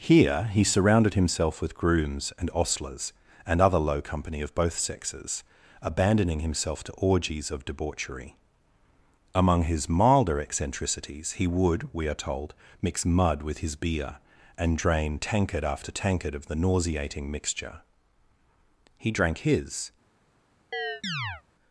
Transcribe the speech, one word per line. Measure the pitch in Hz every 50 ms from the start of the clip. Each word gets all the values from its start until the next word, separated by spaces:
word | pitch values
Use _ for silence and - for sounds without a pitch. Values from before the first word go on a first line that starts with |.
| -
Here | - 165 165 117 69 71 76 110
he | 110 95 104 98
surrounded | - - 104 92 104 107 113 110 104 -
himself | 98 90 85 - - 85 80 - -
with | 87 78 -
grooms | - - 87 85 82 76 71 71 71 - - - -
and | 90 85 -
ostlers, | 85 82 - - - 76 69 67 64 - - _ _ _ _ - - -
and | - 85 87
other | 95 98 90
low | 82 78 76 73 73
company | - - - 73 73 82 78 73
of | 73 71 _
both | - 85 85 - -
sexes, | - - - - - - - - - - - - - _ _ _ _ - - -
abandoning | - - 80 - 92 101 113 107 98 87 80 76
himself | 78 80 71 - - 87 73 - -
to | - -
orgies | - 98 95 95 90 82 - 78 76 71 -
of | 80 69 -
debauchery. | - 73 69 76 76 73 - - - - - - - - _ _ _ _ _ _ _ _ _ _ _ _ _ _ _ _ _ _ _ _
Among | 95 92 92 87 87
his | 85 80 85 78 -
milder | - 82 87 107 123 135 139 117 85 76 73
eccentricities | 73 - - - 78 69 67 - - - - - - - 73 76 78 - -
he | - 92
would, | 87 87 90 95 87 82 - 151 147 -
we | 82 78
are | 76 73
told, | - - - 69 67 73 76 - _ - - - _
mix | - 90 - - -
mud | 90 85 90 92 82 76 73 73
with | 78 73 -
his | - 80 73
beer, | - - 85 82 73 69 65 - - _ _ _ _ - - _
and | - 87 82 82
drain | 80 - 90 82 78 78 76 76
tankard | 71 - - 113 104 98 90 - 76 73
after | 73 71 - - -
tankard | - - - 98 92 85 - - 71
of | 71 -
the | - 80
nauseating | 78 87 92 92 90 82 85 78 73 73 73 - 76 71 71
mixture. | 73 73 - - - - - - - - _ _ _ _ _ _ _ _ _ _ _ _ _ _ _ _ _ _ _ _ _ _ _
He | _ - 117
drank | 107 101 92 82 80 -
his | - 156 143 80 69 - - - - - _ _ _ _ _ _ _ _ _ _ _ _ _ _ _ _ - 381 - - - - - - 170 143 117 107 - - _ _ _ _ _ _